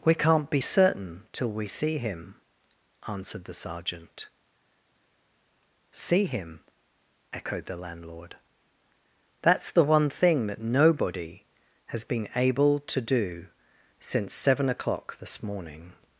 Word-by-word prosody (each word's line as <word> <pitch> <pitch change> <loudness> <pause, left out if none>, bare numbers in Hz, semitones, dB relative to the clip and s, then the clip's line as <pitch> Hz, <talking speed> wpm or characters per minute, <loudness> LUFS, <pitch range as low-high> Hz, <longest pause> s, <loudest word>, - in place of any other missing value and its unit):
"We 165 0 +6
can't 160 -2 +3
be 145 -3 +2
certain 100 - +2
till 120 -4 -2
we 105 0 -5
see 155 +8 -2
him," 100 - -7 0.7
answered 100 -2 -7
the - - -10
Sergeant. 85 0 -7 1.6
"See 185 +4 +1
him?" 85 - -6 0.7
echoed - - -6
the 95 - -7
landlord. 85 -1 -12 1.0
"That's - - +4
the 170 - +6
one 150 0 +5
thing 150 -4 +3
that 105 +2 -6
nobody 115 - +2 0.4
has 115 -1 -5
been 115 -4 -3
able 140 +3 +4
to 135 -2 -3
do 95 -8 -1 0.5
since 100 - -3
seven 135 0 +2
o'clock 125 - -3
this - - -10
morning. 90 -4 -9
115 Hz, 120 wpm, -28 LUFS, 90-145 Hz, 1.6 s, We